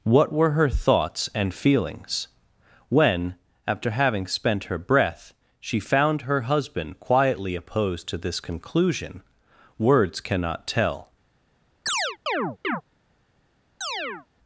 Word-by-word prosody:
What 115 +5 +5
were 160 +1 +4
her 155 0 +4
thoughts - - +1
and 100 -3 0
feelings, 140 +4 0 0.6
when, 90 0 +3 0.3
after 120 - -1
having 110 -5 +1
spent 100 +2 0
her 90 - -5
breath, 85 - +1 0.2
she 110 - -2
found 145 +7 +2
her 140 +2 0
husband 145 +2 -2
quietly 125 -8 +2
opposed 90 0 -3
to - - -4
this - - -4
conclusion, 165 - -2 0.6
words - - +4
cannot 85 -4 -3
tell. - - -1
115 Hz, 100 wpm, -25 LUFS, 90-140 Hz, 0.6 s, What